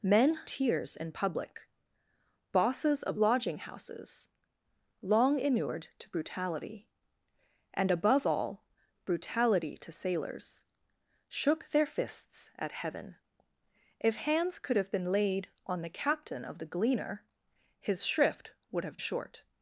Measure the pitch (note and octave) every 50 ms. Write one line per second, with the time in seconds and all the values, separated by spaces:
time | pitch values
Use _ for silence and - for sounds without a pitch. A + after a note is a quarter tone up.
0 | - F#3+ G3+ G#3+ B3 D4+ D#4+ D#4 - - - - C4+ C4 F3 D3 - - - -
1 | E3 E3 D3+ - G3+ F#3+ D#3+ C#3 - - _ - - _ _ _ _ _ _ _
2 | _ _ _ _ _ _ _ _ _ _ - F#3 F#3+ A#3 C4 - - D4+ D4 C4+
3 | - - D#3+ G3+ G#3+ G#3 A#3+ B3+ - F#3+ D3+ - - - - - - - - -
4 | - - - - - _ _ _ _ _ _ _ _ _ _ _ _ _ _ _
5 | - F#3 G#3 A3 B3 C4+ C#4+ C#4+ C4 C#4+ C4 G3+ D3+ C#3 C3+ E3 - - _ _
6 | - _ - E3 D#3 - - F#3+ F#3 F#3 E3 D3+ E3+ - G#3+ G3 - _ _ _
7 | _ _ _ _ _ _ _ _ _ _ _ _ _ _ - - F#3+ F3+ F3+ E3+
8 | F3 G#3 B3+ C#4+ - E3+ D3+ - A2 - G3+ - _ _ _ _ _ _ _ _
9 | _ - F3 D#3+ - - - A#3 A#3+ A#3 G#3+ F3 D#3+ D3 - - - - D#3 -
10 | - F#3 F3+ E3 - - - - - - - - _ _ _ _ _ _ _ _
11 | _ _ _ _ _ _ - - - C#4 D#4+ D#4 - - - D4 D4+ D4 - -
12 | C3+ - - - - _ - - - - _ - - D3+ - - - D#3+ - -
13 | - F#3 F3 _ _ _ _ _ _ _ _ _ _ _ _ _ _ _ _ _
14 | - A3+ A3 - - D4+ D4+ D#4+ E4+ F4+ - - - - B3 G#3+ F#3 - - F#3+
15 | F3+ F3+ F#3+ G#3 G#3 G3 F#3+ G3 F#3 - _ _ _ - F3+ F3 E3 E3+ - -
16 | - C#4 D#4 D#4 _ - D3 B2 B2 - D#3 E3 - D#3 - F3 G#3 B3+ C4+ F#3+
17 | - - G3+ - _ _ _ _ _ _ _ _ _ _ _ _ - - F#3+ F3+
18 | - - - - C#4+ E3+ - - - - _ _ _ _ - F3 E3 D#3 - -
19 | - - F#3 D#3+ - - - - _ _ _ _